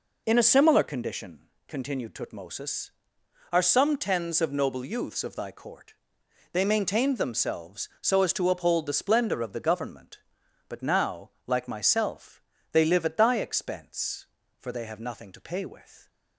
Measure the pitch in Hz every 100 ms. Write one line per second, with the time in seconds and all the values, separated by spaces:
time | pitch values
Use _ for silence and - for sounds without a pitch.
0 | _ _ - 233 226 269 311 285 - 135
1 | 113 - 101 76 _ _ _ 147 127 135
2 | 113 - 120 104 90 - 143 - - _
3 | _ _ _ _ _ 175 180 247 294 294
4 | 196 180 170 170 156 143 139 127 131 233
5 | 127 - 117 - 101 - 107 82 - _
6 | _ _ _ _ _ 175 196 214 190 208
7 | 277 233 147 113 127 92 85 104 - _
8 | - 190 185 - 180 180 175 170 147 139
9 | - 226 226 135 110 110 151 175 127 71
10 | - - _ _ _ _ _ - 131 190
11 | 131 87 98 _ - 127 123 107 - 226
12 | 196 80 - - _ _ _ 160 160 175
13 | 160 160 226 240 143 - - 90 78 -
14 | - - - _ _ _ 127 120 110 107
15 | 120 113 101 92 - 185 156 92 - -
16 | _ _ _